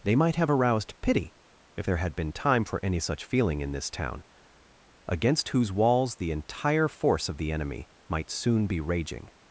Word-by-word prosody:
They 105 +3 +3
might 165 +4 +4
have 165 -3 +2
aroused 125 -7 +3
pity, - - 0 0.4
if - - -7
there 95 -2 +1
had 85 -1 -3
been 80 -3 -4
time 130 -6 +3
for - - -5
any 95 -3 0
such - - -3
feeling 100 - +1
in 70 0 -5
this 70 - -4
town, - - -6 0.8
against 120 - +2
whose 120 -7 +1
walls 120 +4 +3
the 85 -3 -3
entire 145 - +1
force - - +1
of - - -6
the 80 -1 -3
enemy 75 -2 -6 0.2
might 80 -1 -3
soon 115 -3 +2
be 90 -5 -2
raging. 85 0 -4
100 Hz, 190 wpm, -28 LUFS, 80-125 Hz, 0.8 s, might